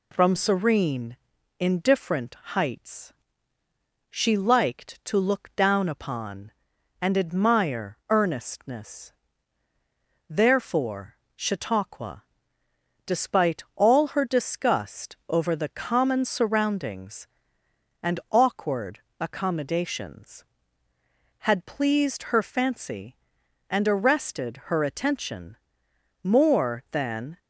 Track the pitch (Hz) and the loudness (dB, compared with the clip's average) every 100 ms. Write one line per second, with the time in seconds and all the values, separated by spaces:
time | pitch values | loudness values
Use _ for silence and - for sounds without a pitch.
0 | _ - 185 185 - 185 220 220 170 131 | _ 2 2 2 0 2 2 2 2 -2
1 | 117 120 _ _ _ _ 180 180 254 269 | -6 -12 _ _ _ _ 0 2 4 2
2 | - 151 117 - - 196 151 117 - - | 2 -4 -4 -14 -6 -2 -2 -4 -16 -20
3 | - _ _ _ _ _ _ _ _ _ | -20 _ _ _ _ _ _ _ _ _
4 | _ - 233 208 196 247 143 - - - | _ -2 0 2 2 2 2 -4 -20 -18
5 | - 202 185 202 - - 196 202 185 143 | -2 0 0 -2 -4 2 4 4 0 -4
6 | - 120 107 101 98 _ _ _ _ _ | -6 -6 -6 -10 -16 _ _ _ _ _
7 | 185 196 170 180 214 233 170 120 101 - | 0 0 0 0 2 2 0 -4 -8 -14
8 | - 220 202 131 - - - 120 104 - | 0 2 2 -2 -8 -14 -12 -12 -12 -18
9 | - _ _ _ _ _ _ _ _ _ | -20 _ _ _ _ _ _ _ _ _
10 | _ _ _ 156 226 262 - 165 120 98 | _ _ _ 2 4 4 2 -2 -2 -6
11 | 98 _ _ - - 196 - 220 190 - | -12 _ _ -10 -4 -4 0 0 -2 -10
12 | 110 69 _ _ _ _ _ _ _ _ | -10 -10 _ _ _ _ _ _ _ _
13 | - 180 - 196 175 160 - - 214 269 | -6 -4 0 2 2 0 -14 2 4 6
14 | 302 294 269 254 - - 254 147 101 - | 2 -2 0 0 -2 -2 0 0 -2 -14
15 | - - - 170 160 160 151 - - 240 | -18 -18 -2 0 0 -2 -4 -6 -2 0
16 | 262 262 254 - 220 214 214 196 127 95 | 2 0 -2 0 0 2 0 -2 -6 -8
17 | 95 - - _ _ _ _ _ _ _ | -14 -18 -20 _ _ _ _ _ _ _
18 | 170 175 _ 220 254 - - 127 98 98 | -4 -4 _ 4 4 2 -4 -4 -6 -12
19 | _ _ 165 - 190 170 139 170 175 - | _ _ -8 -4 -2 -2 -2 -2 -2 -6
20 | 90 60 101 - _ _ _ _ _ _ | -10 -12 -20 -20 _ _ _ _ _ _
21 | _ _ _ _ - 202 - - 285 294 | _ _ _ _ 0 0 -2 -2 2 2
22 | 285 - - 233 - - 262 233 - 104 | 0 -4 0 0 0 -2 -2 -4 -10 -10
23 | 104 _ _ _ _ _ _ 196 208 202 | -10 _ _ _ _ _ _ 0 2 2
24 | 233 294 - - 123 - - 165 147 - | 2 2 -2 -8 -8 -8 -2 0 0 -2
25 | 277 285 - 98 85 - _ _ _ _ | -2 -2 -6 -10 -12 -18 _ _ _ _
26 | _ _ 180 240 311 226 127 117 _ 151 | _ _ 2 4 6 4 2 -4 _ -4
27 | 127 113 127 170 | -2 -4 -6 -10